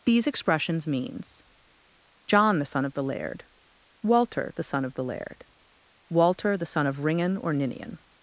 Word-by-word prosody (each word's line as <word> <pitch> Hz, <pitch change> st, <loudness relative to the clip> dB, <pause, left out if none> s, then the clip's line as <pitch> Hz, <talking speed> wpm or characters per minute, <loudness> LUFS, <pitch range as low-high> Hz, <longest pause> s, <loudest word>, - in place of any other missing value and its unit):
These 235 Hz, 0 st, +4 dB
expressions 165 Hz, -, 0 dB
means, 135 Hz, -4 st, -5 dB, 0.8 s
"John 210 Hz, -4 st, +6 dB
the 145 Hz, -, -1 dB
son 135 Hz, 0 st, -2 dB
of 140 Hz, -, -5 dB
the 140 Hz, -, -3 dB
Laird," 135 Hz, 0 st, -6 dB, 0.6 s
"Walter 235 Hz, +2 st, +2 dB
the -, -, -4 dB
son 140 Hz, -1 st, -2 dB
of 130 Hz, -, -7 dB
the 130 Hz, -, -5 dB
Laird," 125 Hz, -, -8 dB, 0.6 s
"Walter 180 Hz, +4 st, +3 dB
the 170 Hz, -, -5 dB
son 155 Hz, -3 st, 0 dB
of 135 Hz, +1 st, -2 dB
Ringan 170 Hz, +5 st, +1 dB
or 165 Hz, -, -1 dB
Ninian." 140 Hz, -4 st, -4 dB
160 Hz, 160 wpm, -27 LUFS, 140-195 Hz, 0.8 s, John